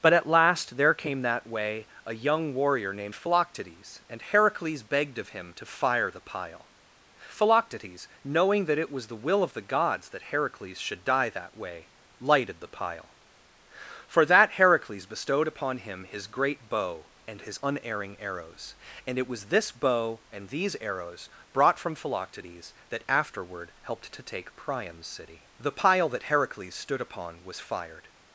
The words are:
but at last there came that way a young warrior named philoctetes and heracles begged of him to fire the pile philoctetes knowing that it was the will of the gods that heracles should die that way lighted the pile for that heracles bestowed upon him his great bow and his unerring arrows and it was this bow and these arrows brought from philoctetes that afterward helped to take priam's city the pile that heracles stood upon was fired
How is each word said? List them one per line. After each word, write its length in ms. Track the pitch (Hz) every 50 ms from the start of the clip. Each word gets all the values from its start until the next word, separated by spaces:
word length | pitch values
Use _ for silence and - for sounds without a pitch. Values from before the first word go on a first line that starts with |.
but 120 | - 160 165
at 140 | 170 -
last 500 | 147 165 165 160 170 175 - - - 123
there 180 | 127 143 151 165
came 260 | - - 156 139 135
that 260 | 127 120 117 120 -
way 400 | 113 113 110 107 107 107 110 107 - - - -
a 100 | 113 117
young 400 | 113 117 143 151 160 165 151 127
warrior 380 | 131 143 143 139 123 101 95 98
named 220 | 104 101 104
philoctetes 880 | 107 - - 170 175 175 170 - - - 95 92 82 - - - - - - -
and 140 | 117 113
heracles 600 | - - - 208 214 208 208 - 175 160 160 139
begged 360 | 110 - 147 143 151 143 127 117
of 120 | 98 -
him 220 | - 98 90 87 85
to 100 | - 107
fire 460 | - - - - 127 123 120 107 95
the 100 | - 92
pile 480 | - - - 98 90 82 82 - - - - _ _ _ _ _ _ _ _
philoctetes 920 | - - - - - 214 214 226 226 226 - - 104 - 95 90 90 - - - -
knowing 440 | - 139 143 165 180 190 208 208 190
that 120 | 156 151 151
it 140 | 165 151
was 160 | 143 135 117 110
the 80 | 120
will 260 | 107 113 151 190 202
of 100 | 190 151
the 80 | - 113
gods 500 | 101 - 131 143 170 156 104 87 - -
that 120 | - 95
heracles 560 | - - - 147 147 123 - - 107 92 92 -
should 240 | - - 104 90
die 260 | 90 135 131 135 127 113
that 260 | - 92 87 - -
way 320 | 110 104 90 85 85 80 - _ _ _ _ _ _
lighted 400 | 123 135 151 139 120 98 90 -
the 80 | 90 -
pile 460 | - - 98 87 85 82 - - - _ _ _ _ _ _ _ _ _ _ - - - - - - - -
for 180 | - - 170 156
that 280 | 143 180 190 214 -
heracles 520 | - - 190 185 175 147 - - 107 98 90
bestowed 440 | 95 107 - - - 139 143 160 156
upon 300 | - - 151 131 127 123
him 260 | 110 110 95 92 95
his 240 | - - 104 98 104
great 400 | 107 127 139 147 147 - - -
bow 420 | 120 107 98 90 85 80 - - - - _
and 140 | - 107 98
his 200 | - 110 101 -
unerring 580 | - 139 143 139 - 120 110 104 101 98 101 -
arrows 560 | 107 101 95 90 82 82 82 - - - - - - - - - -
and 100 | 131 127
it 100 | 131 127
was 180 | 127 123 107 101
this 260 | 101 160 214 - -
bow 500 | - - - 131 123 117 113 113 113 110 - -
and 200 | - 101 101 95
these 260 | 123 156 190 202 - -
arrows 480 | 113 107 98 92 87 87 87 - - - - - - _
brought 280 | - 131 143 165 170 -
from 160 | - 170 160
philoctetes 760 | - - 147 123 95 92 - - 104 90 87 87 87 - - - - - _
that 120 | 117 117 -
afterward 640 | - 131 143 151 - - 107 90 87 90 87 87 - - -
helped 300 | - - 117 - - -
to 100 | - -
take 340 | 131 - 120 92 - - _
priam's 520 | - - - 139 127 107 87 85 82 82
city 400 | - - - 82 82 82 82 - - _
the 140 | - 117 143
pile 360 | - - - 190 185 185 170 147
that 140 | 120 - -
heracles 520 | - 151 147 135 - - - 95 92 -
stood 260 | - - - 135 120
upon 400 | 120 - - 101 87 85 82 87 90
was 160 | 92 90 -
fired 500 | - - 107 90 87 82 80 80 - - _ _ _ _